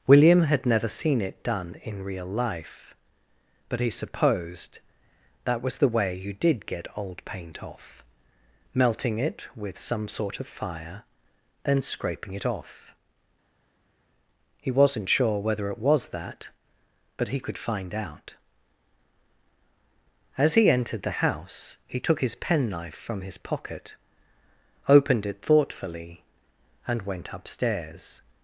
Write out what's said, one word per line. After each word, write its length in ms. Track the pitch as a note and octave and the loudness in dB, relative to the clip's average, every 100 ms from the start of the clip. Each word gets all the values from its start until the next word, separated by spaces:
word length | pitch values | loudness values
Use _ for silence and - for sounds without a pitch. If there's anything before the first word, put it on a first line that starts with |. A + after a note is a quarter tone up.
| - | 10
William 360 | C#3+ D#3 F3+ | 10 10 8
had 220 | D#3 D3 | 6 2
never 220 | B2 A2+ A2 | 4 2 2
seen 340 | - D#3+ C3 | -2 0 0
it 220 | F#2+ - | -2 -4
done 320 | - G#2 F2 - | -4 -4 -6 -10
in 200 | - G2+ | -10 -8
real 220 | F#2+ F#2 | -6 -6
life, 720 | F2+ G#2+ A#2+ E2+ - - - - _ _ _ _ _ _ _ | -4 -2 -2 -4 -10 -20 -20 -20 _ _ _ _ _ _ _
but 100 | A#2 | -2
he 100 | A#2+ | -2
supposed 880 | - G#2 - D3 G2+ E2+ F2+ - - _ _ _ _ _ _ | -2 -6 2 2 2 -4 -10 -14 -16 _ _ _ _ _ _
that 160 | - B2 | -4 -2
was 160 | B2+ - | -4 2
the 100 | C3+ | 2
way 280 | A2 G2 | 4 0
you 180 | F#2 F#2+ | -4 -8
did 320 | G2 E3+ A#2+ | 0 0 0
get 320 | - F2 - - | -4 -8 -8 -8
old 260 | G2+ F2+ | -8 -10
paint 380 | - F#2+ E2+ D#2 | -12 -12 -12 -12
off. 420 | E2 - - - _ _ _ _ _ _ _ | -12 -12 -20 -20 _ _ _ _ _ _ _
Melting 460 | B2 B2 A2 A#2+ A2 | 2 2 2 -2 0
it 280 | C#3+ - - | -2 -4 -16
with 220 | A#2 G2+ - | -8 -8 -8
some 300 | - A2+ G#2+ | -6 -4 -4
sort 320 | - G2+ - | -4 -6 -6
of 80 | C3 | -10
fire, 560 | - G2 E2 D#2+ G2 _ _ _ _ _ _ | -6 -8 -6 -10 -14 _ _ _ _ _ _
then 160 | - C#3 | 0 0
scraping 520 | - - G2 E2 G2 | 0 -4 -4 -6 -8
it 120 | G2 | -4
off. 480 | B2 F#2+ - - - _ _ _ _ _ _ _ _ _ _ _ _ _ _ _ _ _ | -4 -4 -10 -20 -20 _ _ _ _ _ _ _ _ _ _ _ _ _ _ _ _ _
He 120 | - | 0
wasn't 380 | B2+ C#3 A#2 F#2+ | 4 4 4 -2
sure 300 | - A#2 G#2 | 2 2 2
whether 300 | G#2 G#2 G2+ | 0 0 -2
it 80 | G2+ | 0
was 320 | A#2+ D3 - | 4 4 2
that, 400 | E2+ F2+ - - _ _ _ _ _ _ - | -6 -8 -10 -16 _ _ _ _ _ _ -8
but 120 | G#2+ | -4
he 100 | B2+ | -4
could 200 | - - | -6 -6
find 340 | - G#2 F#2 | -4 -4 -4
out. 420 | G#2+ F#2 D2+ - - _ _ _ _ _ _ _ _ _ _ _ _ _ _ _ _ _ _ _ - | -6 -6 -10 -18 -20 _ _ _ _ _ _ _ _ _ _ _ _ _ _ _ _ _ _ _ 0
As 180 | D3+ | 4
he 140 | A3 G#3 | 6 6
entered 340 | B2+ A#2+ G#2 | 4 0 -4
the 180 | F#2+ - | -4 -2
house 560 | D#3+ D#2+ F2 - - - _ | -2 -2 -8 -10 -10 -12 _
he 140 | - | -4
took 180 | - D#3 | 0 2
his 160 | B2 | 0
penknife 600 | - - D#3+ A#2+ F2 E2+ | -2 0 0 0 -2 -8
from 260 | - - G#2 | -12 -8 -6
his 160 | F#2 - | -6 -10
pocket, 580 | - C#3+ - D#2+ - - _ _ _ _ _ _ _ _ - | -4 -4 -4 -10 -12 -20 _ _ _ _ _ _ _ _ 8
opened 360 | C#3+ C#3 A#2+ | 8 8 0
it 160 | G2+ - | 0 -6
thoughtfully, 840 | - D3+ C#3 - F#2 E2 E2+ E2+ _ _ _ _ _ _ | 4 4 4 -6 -8 -8 -12 -16 _ _ _ _ _ _
and 180 | - A#2+ | -4 -4
went 280 | G2 F#2 E2 | -2 -6 -6
upstairs. 880 | F2+ - - A#2+ G2 D#2+ D#2 - - _ _ | -10 -10 -2 -2 -2 -6 -12 -14 -14 _ _